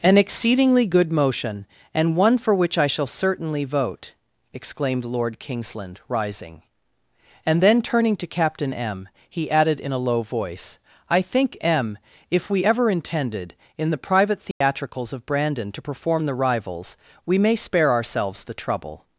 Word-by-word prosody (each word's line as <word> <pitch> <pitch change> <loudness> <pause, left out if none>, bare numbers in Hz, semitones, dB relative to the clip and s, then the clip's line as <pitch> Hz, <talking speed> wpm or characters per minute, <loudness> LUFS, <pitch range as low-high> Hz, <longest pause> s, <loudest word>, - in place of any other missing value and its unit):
"An 190 +3 +8
exceedingly 245 +4 +4
good 180 -2 +3
motion, 125 -9 -1 0.3
and 160 +1 +1
one 220 +7 +5
for 220 -3 +2
which 175 -2 +1
I 150 -4 +4
shall 145 +1 0
certainly 160 -1 -2
vote!" 135 -2 -3 0.4
exclaimed 130 -3 -4
Lord 120 -2 -3
Kingsland, 110 -8 -9
rising. 105 -8 -5 0.8
And 160 +2 +3
then, 220 +5 +6
turning 230 -2 +2
to 175 -3 -9
Captain 155 -5 0
M, 105 -6 -6 0.2
he 160 -4 -5
added, 155 -1 +3
in 140 - -6
a 130 - -1
low 120 -2 0
voice, 110 - -7 0.3
"I 175 +2 +4
think, 255 +8 0
M, 130 -11 0 0.3
if 180 +3 0
we 195 -2 +1
ever 225 +2 +3
intended, 130 - -4 0.2
in 155 0 -1
the 160 - 0
private 195 +7 +2
theatricals 135 -6 -3
of 120 - -11
Brandon, 145 -8 -2
to - - -11
perform 160 +3 -2
the 140 -3 -2
Rivals, 115 -9 -2 0.3
we 185 +3 +2
may 215 +3 +4
spare 175 - +2
ourselves 115 -5 -2
the - - -11
trouble!" - - -6
150 Hz, 160 wpm, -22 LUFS, 120-185 Hz, 0.8 s, An